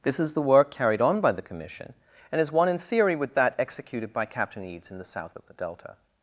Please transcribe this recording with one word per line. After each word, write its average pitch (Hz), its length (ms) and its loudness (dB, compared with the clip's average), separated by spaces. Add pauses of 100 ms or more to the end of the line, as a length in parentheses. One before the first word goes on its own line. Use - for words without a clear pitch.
This 139 160 -2
is 156 140 -2
the 156 80 -2
work 139 300 6
carried 110 300 0
on 175 200 2
by 151 100 2
the 92 100 -6
commission, - 520 -14 (380)
and 160 100 0
is 147 100 -2
one 165 160 4
in 180 100 0
theory 196 380 0
with 143 200 -4
that 127 240 2
executed 113 520 -6
by 110 140 -4
Captain 107 380 -6
Eads 87 260 -12
in 95 80 -12
the 92 80 -12
South 82 320 -12
Of - 120 -18
the - 60 -20
Delta. - 420 -12 (280)